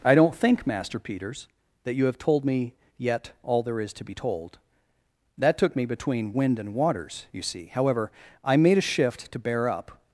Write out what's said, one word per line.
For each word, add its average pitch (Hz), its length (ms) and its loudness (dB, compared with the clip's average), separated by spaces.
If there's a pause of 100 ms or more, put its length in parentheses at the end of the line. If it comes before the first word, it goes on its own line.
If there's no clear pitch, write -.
"'I 131 120 8
don't 160 200 6
think, 240 300 2
Master 104 340 -6
Peters, 101 480 -12 (360)
that 123 120 -4
you 135 100 2
have 127 120 0
told 147 280 0
me 127 280 -2 (240)
yet 120 340 -4 (120)
all 120 180 0
there 117 180 -4
is 104 140 -6
to - 100 -14
be 101 100 -14
told.' 87 460 -8 (800)
"That 143 200 2
took 175 180 0
me 127 100 0
between 117 500 -4
wind 131 260 2
and 101 140 -10
waters, 123 580 -4
you 92 100 -10
see. 87 260 -10
However, 120 440 0 (320)
I 135 140 4
made 170 200 6
a 190 40 4
shift - 500 -2
to 123 80 -8
bear 117 300 -2
up. - 320 -8 (140)